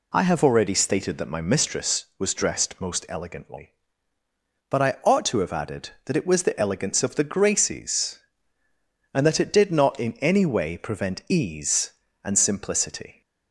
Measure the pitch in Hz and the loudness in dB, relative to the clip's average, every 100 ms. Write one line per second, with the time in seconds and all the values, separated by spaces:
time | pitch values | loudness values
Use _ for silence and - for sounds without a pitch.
0 | _ - 180 175 147 117 98 95 - 98 | _ 0 2 4 6 6 4 0 0 0
1 | 98 80 62 80 82 147 - 73 - - | -2 -6 -6 -4 0 2 0 -2 -4 -4
2 | - _ 95 - 95 - - - 92 - | -6 _ -4 0 -2 0 -4 -4 -6 -6
3 | - 87 87 76 - 64 - _ _ _ | -6 -10 -8 -12 -14 -18 -18 _ _ _
4 | _ _ _ _ _ _ _ 135 135 - | _ _ _ _ _ _ _ 0 0 2
5 | 202 269 - 110 87 80 73 71 - - | 2 2 2 0 0 -2 -6 -10 -14 -16
6 | - 139 - 180 - - 101 98 117 - | -4 -4 2 2 2 0 0 0 -2 -2
7 | 131 - 147 185 208 202 - 143 - - | 0 -2 -2 2 2 2 0 -4 -4 -4
8 | - - _ _ _ _ _ _ _ _ | -4 -8 _ _ _ _ _ _ _ _
9 | _ 135 151 156 160 208 196 160 139 - | _ 2 2 2 2 2 4 4 2 2
10 | 117 - 143 196 180 107 78 85 - 107 | -6 0 2 2 2 2 -2 -6 -8 -4
11 | 98 92 _ 175 104 76 73 - - _ | -4 -6 _ 0 0 -4 -2 -2 -4 _
12 | _ _ 95 101 - 98 - 85 - - | _ _ -2 0 0 -2 -4 -4 -4 -8
13 | - - _ _ _ | -16 -20 _ _ _